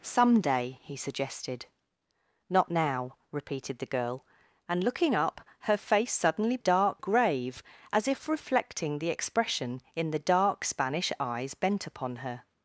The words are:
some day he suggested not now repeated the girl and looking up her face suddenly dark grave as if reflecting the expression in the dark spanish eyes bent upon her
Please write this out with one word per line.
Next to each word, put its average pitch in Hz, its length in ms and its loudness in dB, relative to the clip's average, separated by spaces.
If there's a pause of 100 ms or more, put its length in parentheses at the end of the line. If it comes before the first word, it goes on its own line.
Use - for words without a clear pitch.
some 240 380 6
day 131 400 0
he 143 140 -10
suggested 131 720 -6 (840)
not 185 220 4
now 139 460 0 (160)
repeated 139 480 -6
the 131 60 -4
girl 123 400 -2 (420)
and 180 160 0
looking 240 320 0
up 156 260 -2 (200)
her 208 160 2
face 220 360 2
suddenly 220 440 2
dark 190 460 2
grave 160 640 0 (300)
as 214 160 0
if 269 200 -2
reflecting 233 680 -2
the 160 120 -2
expression 131 680 -4 (140)
in 165 160 -2
the 151 80 -2
dark 185 460 2
spanish 143 560 -2
eyes 127 340 -4
bent 196 320 -2
upon 123 300 -6
her 123 280 -8 (200)